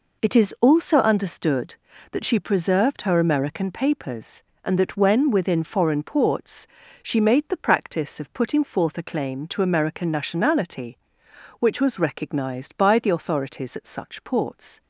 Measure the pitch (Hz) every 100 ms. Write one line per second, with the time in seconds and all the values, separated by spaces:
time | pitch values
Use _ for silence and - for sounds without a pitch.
0 | _ _ 202 240 202 - 247 320 - 294
1 | 220 208 190 - 170 135 175 - _ -
2 | - - - 220 - 196 170 185 247 -
3 | 208 175 165 143 143 - 190 - 277 294
4 | - 117 - - _ _ - 185 190 -
5 | 196 226 294 208 180 165 160 202 165 147
6 | - 294 208 139 - - - _ - -
7 | - 226 214 262 - - - 180 - 165
8 | 143 - 147 - 233 294 285 196 165 -
9 | - 165 139 131 156 - 185 170 156 -
10 | 175 156 - 170 240 320 175 - 120 -
11 | _ _ _ - - - 233 - 269 -
12 | 156 - 151 143 131 127 131 - 196 226
13 | 220 170 - 151 135 - 131 - - -
14 | - - - 247 143 - - -